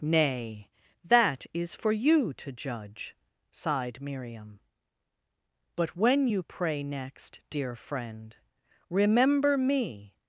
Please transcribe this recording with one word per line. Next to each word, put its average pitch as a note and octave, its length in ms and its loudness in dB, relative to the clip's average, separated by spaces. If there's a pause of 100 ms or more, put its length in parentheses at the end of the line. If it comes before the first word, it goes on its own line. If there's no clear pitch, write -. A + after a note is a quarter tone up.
"Nay, B2+ 680 0 (320)
that F3+ 500 4
is E3+ 220 -4
for - 160 0
you A#3 420 2
to - 180 -10
judge," A2+ 640 -8 (360)
sighed C3 500 -4
Miriam; A#2 580 -8 (1160)
"but E3+ 200 -2
when C4 320 4
you G#3 160 0
pray D#3 400 -2
next, C#3 680 -8
dear C3 260 -2
friend, A2 600 -8 (520)
remember C4 680 4
me!" A3 580 -2 (120)